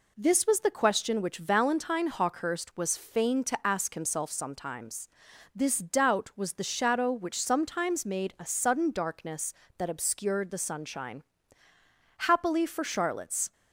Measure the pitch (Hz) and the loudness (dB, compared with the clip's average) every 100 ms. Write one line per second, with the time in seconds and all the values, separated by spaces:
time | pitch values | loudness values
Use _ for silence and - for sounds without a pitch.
0 | _ - 254 359 - 427 392 - 214 202 | _ 0 4 4 4 4 2 4 4 4
1 | - 220 180 - 165 208 262 320 - 330 | 0 0 0 -4 2 4 4 2 0 -2
2 | 330 - 175 - 170 170 - - 165 - | -2 0 0 0 -4 -2 -6 -4 -2 -2
3 | - 226 226 262 247 240 202 196 - - | -2 0 2 2 0 -2 0 0 -2 -4
4 | 160 160 151 - 139 139 143 123 113 - | -4 -2 -4 -6 -6 -8 -10 -10 -10 -12
5 | - _ - - - 196 269 - 175 269 | -14 _ -20 -20 -18 -2 0 0 0 2
6 | 269 196 - - 190 - 190 - 247 240 | 4 2 -2 -6 -6 -4 -4 0 2 2
7 | 247 247 180 - - 262 311 - 349 339 | 2 0 -4 -4 0 2 0 -2 -2 -2
8 | 202 190 190 - 170 - 247 254 330 214 | -2 -2 -4 -6 -6 0 2 2 0 0
9 | 165 - 165 156 - - _ - 175 160 | -4 -4 -10 -6 -8 -10 _ -6 -6 -2
10 | - - 202 196 190 185 - 156 151 143 | -2 -2 -2 -2 -2 -6 -6 -6 -8 -8
11 | 127 123 _ _ _ _ _ _ _ _ | -10 -10 _ _ _ _ _ _ _ _
12 | _ - - 339 339 320 330 - 311 - | _ -4 4 4 6 2 0 -2 -2 0
13 | 170 107 87 - - _ _ | 0 0 -4 -4 -4 _ _